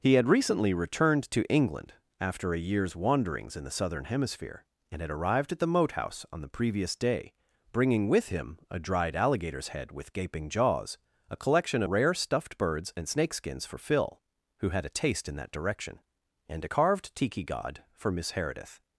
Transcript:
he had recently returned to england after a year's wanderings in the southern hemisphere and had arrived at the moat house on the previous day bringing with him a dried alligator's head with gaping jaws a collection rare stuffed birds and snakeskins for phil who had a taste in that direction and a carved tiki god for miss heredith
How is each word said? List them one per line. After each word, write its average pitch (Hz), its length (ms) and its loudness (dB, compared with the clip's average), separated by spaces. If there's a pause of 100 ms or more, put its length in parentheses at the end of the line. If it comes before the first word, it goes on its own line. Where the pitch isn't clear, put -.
he 131 120 8
had 123 140 6
recently 127 460 4
returned 143 560 2
to - 160 2
england 110 480 2 (260)
after 92 360 -2
a - 20 -2
year's 92 380 -2
wanderings 87 600 -2
in 71 100 -8
the - 120 -8
southern 82 280 -2
hemisphere - 600 -6 (260)
and 80 80 -8
had 80 120 -6
arrived 95 400 0
at 175 80 -4
the 165 140 2
moat 175 180 4
house - 420 -6
on 82 80 -8
the 71 60 -10
previous 101 480 -2
day 120 380 -2 (380)
bringing 113 380 4
with 208 200 2
him 76 280 -6 (140)
a 92 80 -4
dried 85 360 0
alligator's 85 540 0
head 67 220 -8
with 73 200 -12
gaping 80 380 -6
jaws 101 480 0 (320)
a - 80 -8
collection 143 480 2
rare 113 280 2
stuffed - 440 -2
birds 82 400 -2
and 80 100 -6
snakeskins 104 580 -4
for - 120 -12
phil - 420 -2 (380)
who 98 120 0
had 87 140 -2
a - 120 -8
taste 127 300 0
in 71 100 -6
that 67 160 -10
direction - 480 -6 (500)
and 80 160 -6
a 78 100 -6
carved 190 420 0
tiki 107 280 -2
god 67 500 -6
for - 180 -2
miss 87 200 -2
heredith - 500 -6 (180)